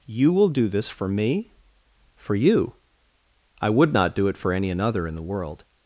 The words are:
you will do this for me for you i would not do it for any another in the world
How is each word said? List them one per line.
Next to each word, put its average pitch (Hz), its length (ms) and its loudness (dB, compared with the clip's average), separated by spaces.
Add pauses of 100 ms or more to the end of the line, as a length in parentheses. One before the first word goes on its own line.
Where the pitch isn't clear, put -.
you 127 280 2
will 196 160 4
do 131 180 0
this 98 220 -2
for - 180 -6
me 110 440 -2 (640)
for - 200 -4
you 139 400 2 (840)
i 107 80 0
would 147 240 2
not 90 220 2
do 98 120 2
it 95 100 -2
for - 140 -2
any 92 180 -2
another 92 380 -2
in 80 80 -8
the 82 60 -10
world 82 420 -8 (220)